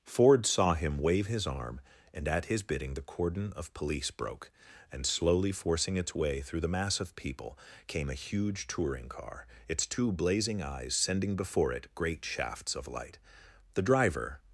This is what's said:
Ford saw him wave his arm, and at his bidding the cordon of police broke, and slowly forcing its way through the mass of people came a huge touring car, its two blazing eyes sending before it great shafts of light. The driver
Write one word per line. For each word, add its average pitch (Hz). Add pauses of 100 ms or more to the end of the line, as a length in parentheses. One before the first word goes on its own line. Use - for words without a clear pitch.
Ford 123
saw 90
him 76
wave 87
his 107
arm, 64 (320)
and 71
at 80
his 110
bidding 67
the 69
cordon 90
of -
police 73
broke, - (400)
and 67
slowly 90
forcing 85
its 90
way 73
through 82
the 80
mass 92
of 92
people 64 (280)
came 71
a 67
huge 101
touring 65
car, - (220)
its -
two 123
blazing 98
eyes 67
sending 98
before 85
it -
great 82
shafts -
of 65
light. 62 (560)
The 95
driver 82 (120)